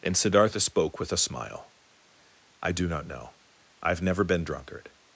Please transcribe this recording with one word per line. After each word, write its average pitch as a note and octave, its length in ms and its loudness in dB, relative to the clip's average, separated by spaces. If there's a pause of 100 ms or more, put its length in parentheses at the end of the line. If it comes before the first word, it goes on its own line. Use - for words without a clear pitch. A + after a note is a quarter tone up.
And F2+ 140 0
Siddhartha G#2 420 4
spoke E2 400 0
with - 120 -4
a F2 60 0
smile: - 560 -6 (880)
"I F2 100 0
do F2 160 0
not D#2 180 -4
know, C2 260 -12 (520)
I've E2 180 0
never F#2 220 2
been F2 200 2
drunkard. C#2+ 480 -10 (240)